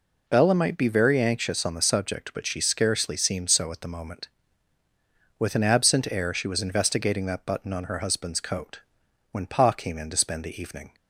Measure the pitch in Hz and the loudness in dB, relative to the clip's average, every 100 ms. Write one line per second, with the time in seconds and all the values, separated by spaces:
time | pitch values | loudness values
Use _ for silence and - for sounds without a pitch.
0 | _ _ _ 117 170 185 165 - 123 107 | _ _ _ 4 6 4 0 0 2 4
1 | 117 139 117 117 - 87 87 82 - 104 | 4 4 2 0 -2 -2 -4 0 2 2
2 | 95 - - - - - - - 113 107 | 0 -8 -8 -8 -6 -2 -2 2 2 2
3 | - 85 - 92 90 - 82 82 87 85 | -2 -2 -2 -2 2 0 0 -8 -8 -8
4 | 82 - - _ _ _ _ _ _ _ | -10 -12 -16 _ _ _ _ _ _ _
5 | _ _ _ _ 110 113 107 123 - 135 | _ _ _ _ 0 2 4 6 6 2
6 | - 101 87 90 101 90 92 92 - - | 0 -2 -2 -2 -4 -4 -2 0 2 2
7 | 104 101 92 92 - 98 101 95 90 90 | 0 0 -2 -4 -4 -6 -4 -6 -6 -6
8 | 98 - 87 80 - 90 - - _ _ | -4 -4 -4 -6 -4 -6 -6 -18 _ _
9 | _ _ _ 104 90 - 127 - 98 80 | _ _ _ -8 -4 4 4 4 -8 -8
10 | 78 80 - 80 80 82 85 73 73 _ | -6 -4 -2 -4 -8 -10 -12 -12 -16 _